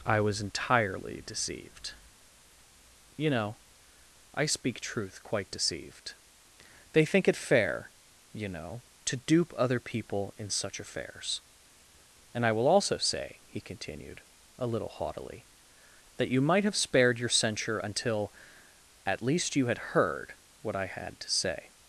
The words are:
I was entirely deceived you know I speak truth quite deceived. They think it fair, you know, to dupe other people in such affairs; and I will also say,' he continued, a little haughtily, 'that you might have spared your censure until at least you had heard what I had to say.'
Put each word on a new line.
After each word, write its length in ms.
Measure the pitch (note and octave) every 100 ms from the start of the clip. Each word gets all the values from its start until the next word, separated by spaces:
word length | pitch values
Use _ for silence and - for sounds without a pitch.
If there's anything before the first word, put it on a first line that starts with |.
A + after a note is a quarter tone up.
I 140 | - A2
was 220 | G#2 G2+
entirely 800 | G2+ - - B2 G2+ F#2 - - -
deceived 640 | - - - - - - - - - - - - - - - - - - -
you 120 | D3+
know 260 | B2 G#2+ A2+ - - - - - - -
I 120 | -
speak 340 | D3+ - C3+ A2
truth 400 | - - F#2+ -
quite 280 | - G#2+ F#2+
deceived. 640 | F2+ - E2+ - - - - - - - - - - -
They 100 | D#3+
think 240 | D#3 G3 F#3
it 80 |
fair, 540 | F3+ - C3 F#2 A#1 - - - - -
you 140 | A2+ G#2
know, 340 | F2 E2+ A2+ - -
to 140 | - C3
dupe 360 | - D#3+ E3+ -
other 200 | B2 B2
people 540 | - A2+ - G2+ G2 -
in 100 | G#2
such 300 | - G2 -
affairs; 640 | - - - - - - - - - - - - - - -
and 120 | A#2+
I 80 | A#2
will 120 | A2
also 320 | C3 G3 - E2
say,' 420 | - D2+ C2+ -
he 140 | - -
continued, 640 | - F2+ - D2+ - - - - - -
a 100 | B2
little 200 | A2+ F2+
haughtily, 560 | - D2+ - C2+ - - - - - - - - -
'that 140 | B2
you 100 | B2+
might 220 | C#3+ F#3+
have 140 | G#3 -
spared 420 | - C#3 B2 A#2+
your 100 | A#2+
censure 500 | - A2+ G#2+ - G#2+
until 540 | G#2+ G2+ B2 G#2 G#2 - - - - - - -
at 220 | - F#2+ A#2
least 300 | E3+ - C#3
you 80 | B2
had 300 | G#2 - E3+
heard 380 | G2 C#2+ - - - -
what 140 | A2 F#2+
I 100 | F#2
had 340 | - F2+ -
to 100 | -
say.' 420 | - F#2 D#2 - -